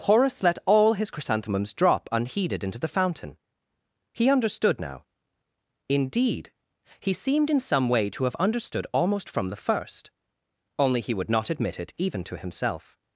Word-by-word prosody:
Horace 245 +6 +4
let 175 -2 +3
all 215 +3 +6
his 215 0 -2
chrysanthemums 110 -7 -2
drop 180 0 +3
unheeded 125 - -2
into 95 +4 -5
the 160 - -2
fountain. 185 -1 -2 0.7
He 240 +3 +2
understood 255 -6 +2
now: 65 -2 -9 0.8
indeed, 140 - 0 0.5
he 195 - -1
seemed 295 +8 +1
in 295 -2 +4
some 140 - +2
way 115 -4 +2
to 130 - -5
have 125 -1 0
understood 220 +6 -1
almost 200 +1 +1
from 95 - -3
the 95 - -7
first, 100 - -3 0.7
only 130 -3 +3
he 120 - -3
would 95 -1 -4
not 110 -1 +1
admit 165 -2 -3
it - - -8
even 175 - -3
to 90 - -9
himself. 90 0 -4
160 Hz, 160 wpm, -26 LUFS, -, 0.8 s, all